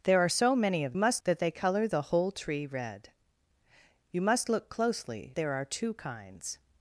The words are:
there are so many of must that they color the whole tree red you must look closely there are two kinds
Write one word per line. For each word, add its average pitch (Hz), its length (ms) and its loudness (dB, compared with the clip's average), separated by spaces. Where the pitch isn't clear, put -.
there 185 160 6
are 175 100 4
so 247 260 4
many 190 280 2
of 135 140 -4
must 214 300 2
that 170 160 2
they 170 100 0
color 202 380 0
the 147 240 -2
whole 175 180 4
tree 147 340 -6
red 120 440 -8
you 175 80 -2
must 214 280 2
look 226 200 0
closely 220 680 -4
there 156 160 0
are 135 140 -2
two - 280 -4
kinds 101 640 -12